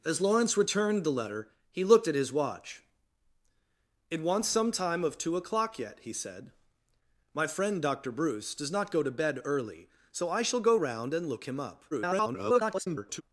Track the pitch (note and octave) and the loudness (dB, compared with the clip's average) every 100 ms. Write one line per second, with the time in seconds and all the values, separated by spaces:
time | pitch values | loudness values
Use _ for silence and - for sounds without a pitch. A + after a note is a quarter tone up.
0 | D#3+ D#3+ F#3+ A3+ A#3 G3+ G3+ G3+ G#3+ G#3+ | -2 0 2 4 4 2 2 2 2 0
1 | D#3 C3 G#2+ G#2+ G#2+ _ _ - F#3+ A3+ | 0 -2 -4 -8 -10 _ _ -6 8 8
2 | F#3+ C#3 B2 C#3 C3+ F2+ - - _ _ | 8 0 0 0 -2 -4 -14 -18 _ _
3 | _ _ _ _ _ _ _ _ _ _ | _ _ _ _ _ _ _ _ _ _
4 | _ E3 D#3+ G3+ A3 A3+ A3+ A3 F3+ E3+ | _ -4 0 0 2 2 0 0 -2 0
5 | E3 C3 E3 F3 F3 A3 A3 A3 G#2+ - | -2 -2 -4 -4 -2 -2 -2 -6 -10 -10
6 | A2+ A2 G2+ F2+ - _ _ _ _ _ | -10 -8 -10 -12 -18 _ _ _ _ _
7 | _ _ _ D3 D3+ - G3+ G3 D3 C3+ | _ _ _ -4 -2 0 -2 0 0 0
8 | B2+ A#2 D#3+ G#2+ - - D3 G3+ G3+ E3 | -4 0 0 0 -6 -8 -4 -2 0 0
9 | C3+ B2 D#3 C3 C#3+ C#3+ A2 E2 - _ | 0 0 -2 -2 -2 -2 -2 -10 -18 _
10 | _ - F3 G3 A#3 B3 A3 A3+ C#3+ A2+ | _ -4 -2 0 0 2 4 4 2 -2
11 | B2 E3 E3+ A#2 - C3+ B2+ E2+ _ C#3+ | -2 -2 -2 -6 -6 -6 -6 -10 _ -2
12 | F3+ F#3 B2 - G2 B3 A3 F#3+ F#3 D3 | 0 2 0 0 2 2 2 -2 -4 -6
13 | G2+ - - | -6 -12 -12